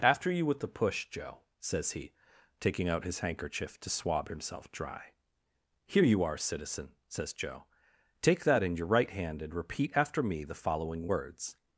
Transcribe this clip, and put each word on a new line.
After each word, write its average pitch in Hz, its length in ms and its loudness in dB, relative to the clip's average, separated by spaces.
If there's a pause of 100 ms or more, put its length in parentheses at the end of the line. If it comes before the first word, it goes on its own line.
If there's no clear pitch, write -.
After 139 300 6
you 175 160 2
with 139 140 0
the - 60 -2
push, - 420 0
Joe, - 300 -10 (200)
says - 320 -2
he, - 200 -10 (480)
taking 95 300 2
out 82 160 0
his 87 140 -4
handkerchief - 640 -6
to - 80 -8
swab 76 400 -2
himself 76 420 -10
dry. - 420 -10 (720)
Here - 180 6
you 107 200 6
are, 78 160 0
citizen, 73 540 -6 (140)
says - 260 -6
Joe. 69 320 -10 (540)
Take 175 240 4
that 135 200 6
in 87 120 0
your 82 120 -2
right 113 240 4
hand 82 320 -6
and 78 100 -10
repeat 87 420 -4
after 147 280 0
me 85 200 -2
the 76 120 -10
following 82 520 -2
words. 73 540 -4 (180)